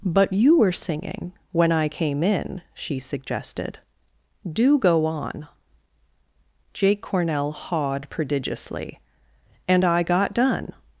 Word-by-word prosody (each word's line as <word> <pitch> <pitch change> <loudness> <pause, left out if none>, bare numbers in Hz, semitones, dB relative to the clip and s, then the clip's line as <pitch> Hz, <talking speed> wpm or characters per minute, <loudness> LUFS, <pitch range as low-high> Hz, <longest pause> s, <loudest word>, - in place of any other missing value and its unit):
But 195 +1 +3
you 265 - +6
were 205 - +5
singing 175 +1 -4 0.2
when 170 -1 +3
I 160 -2 +2
came 150 -1 -2
in," 185 -2 -1
she 145 - -5
suggested. 130 0 -6 0.7
"Do 265 - +4
go 170 -7 +4
on." 155 -1 -5 1.3
Jake 200 +1 +2
Cornell 155 -6 -1
hawed 145 -3 -4
prodigiously. 145 -4 -4 0.7
"And 185 0 +4
I 170 0 +3
got 180 +3 +1
done." 255 +3 +1
170 Hz, 115 wpm, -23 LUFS, 150-195 Hz, 1.3 s, you